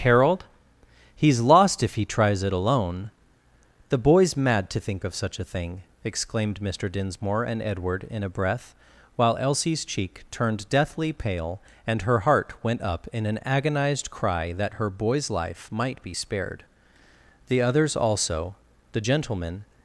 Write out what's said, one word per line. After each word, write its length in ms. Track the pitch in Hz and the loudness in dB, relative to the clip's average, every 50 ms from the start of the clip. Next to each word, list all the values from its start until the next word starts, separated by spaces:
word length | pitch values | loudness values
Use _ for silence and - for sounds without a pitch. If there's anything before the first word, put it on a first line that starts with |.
"Harold? 440 | - 127 120 123 131 151 185 185 - - _ _ _ _ _ _ - _ _ _ - _ _ | 6 6 6 6 6 6 2 0 -4 -20 _ _ _ _ _ _ -20 _ _ _ -20 _ _
He's 260 | - 151 151 135 117 | 2 4 4 4 6
lost 420 | 117 127 156 180 202 185 - - 120 | 6 8 8 8 8 6 4 0 -2
if 100 | 107 - | -2 0
he 120 | 113 104 | -2 -4
tries 360 | - - - 110 104 101 92 | -2 2 4 4 4 4 2
it 100 | 98 98 | 0 0
alone!" 600 | 92 90 92 110 139 127 98 87 87 90 98 110 _ _ _ _ _ _ _ _ _ _ _ _ _ _ - _ | 0 2 2 2 2 2 0 -2 -4 -6 -8 -10 _ _ _ _ _ _ _ _ _ _ _ _ _ _ -4 _
"The 100 | 143 127 | -2 2
boy's 360 | 113 139 165 185 190 170 - | 4 6 6 6 6 4 2
mad 320 | 139 135 127 117 101 92 - | 0 2 2 2 2 0 -2
to 80 | - 107 | -6 -6
think 240 | - - 101 92 - | -4 -4 -6 -6 -6
of 100 | 92 - | -8 -6
such 260 | - - 92 - - | -6 -6 -6 -6 -8
a 60 | 92 | -10
thing!" 380 | - - 92 85 85 90 95 - _ _ _ - | -6 -6 -6 -6 -6 -8 -12 -16 _ _ _ -8
exclaimed 560 | 117 - - - - - 113 107 104 98 98 | -6 -6 -6 -8 -4 -2 -2 -2 -2 -4 -4
Mister 300 | 104 98 92 - - 98 | -4 -6 -4 -4 -6 -4
Dinsmore 540 | 87 98 95 95 90 - 104 98 101 110 120 | -4 -4 -4 -4 -6 -6 -4 -2 -2 -2 -2
and 180 | 117 117 113 107 | -2 -4 -4 -4
Edward 400 | 107 98 92 87 92 92 95 - | -4 -4 -4 -2 -4 -4 -4 -6
in 180 | - - 107 98 | -8 -6 -6 -6
a 60 | 95 | -6
breath, 440 | 90 - 95 92 110 123 - - - _ _ _ - - - _ _ | -4 -2 -2 -2 -2 -2 -6 -16 -20 _ _ _ -20 -20 -20 _ _
while 180 | - 120 117 113 | 0 2 2 2
Elsie's 480 | - 127 139 147 - - 165 160 147 - | 0 0 -2 -2 0 0 -2 -2 -2 -4
cheek 400 | - - - 98 90 _ - - - | -6 -4 -4 -4 -6 _ -16 -18 -16
turned 380 | - - 120 113 110 104 - - | -6 -4 -2 -2 -2 -4 -4 0
deathly 420 | - 135 151 - - - 160 156 | 0 0 0 0 -2 -6 -4 -4
pale, 500 | 156 - - 110 92 85 80 82 90 - - - - - _ | -6 -4 -4 -4 -4 -2 -4 -6 -8 -10 -14 -20 -20 -10 _
and 180 | - 113 110 90 | -4 -4 -2 0
her 160 | 117 123 113 | 0 0 2
heart 340 | 92 151 143 107 87 - - - - | 4 4 4 4 2 -2 -12 -6 -4
went 180 | 113 117 - | -4 -2 -2
up 280 | 113 98 87 - - - | -2 -4 -4 -4 -8 -8
in 140 | - 117 110 | -6 -4 -2
an 140 | 104 110 107 | -2 -2 -4
agonized 680 | - 131 135 139 135 151 151 143 139 143 143 139 - - | -2 -2 -2 0 0 0 0 0 0 0 -2 -4 -6 -10
cry 440 | - - - 104 87 85 82 87 85 | -8 -2 -2 0 0 0 -2 -4 -4
that 220 | 90 104 95 - | -4 -4 -4 -2
her 140 | - 110 104 | -4 -6 -4
boy's 400 | 95 98 107 110 127 151 143 - | -4 -2 -2 0 0 0 -2 -2
life 400 | 107 87 82 87 87 - - - | -2 -4 -4 -4 -8 -14 -14 -8
might 320 | 110 110 120 131 123 - | -6 -4 -4 -4 -6 -8
be 140 | - 95 82 | -12 -10 -10
spared; 520 | - - - 110 98 92 104 - - - _ _ _ _ _ _ _ - _ _ _ _ - _ _ _ | -10 -8 -6 -4 -4 -4 -6 -8 -14 -16 _ _ _ _ _ _ _ -20 _ _ _ _ -20 _ _ _
the 120 | - 127 123 120 | -2 0 2 2
others 320 | 123 123 151 160 143 - | 4 4 4 2 2 2
also. 600 | - - 110 107 98 - - 85 80 82 92 98 _ _ _ _ _ _ _ | 0 2 2 2 0 0 -2 -2 -4 -4 -6 -10 _ _ _ _ _ _ _
The 100 | - 117 | -6 -4
gentlemen 640 | 104 117 135 156 - - 113 90 87 82 87 98 104 _ _ _ | 0 0 0 0 0 -4 -6 -6 -4 -6 -8 -10 -14 _ _ _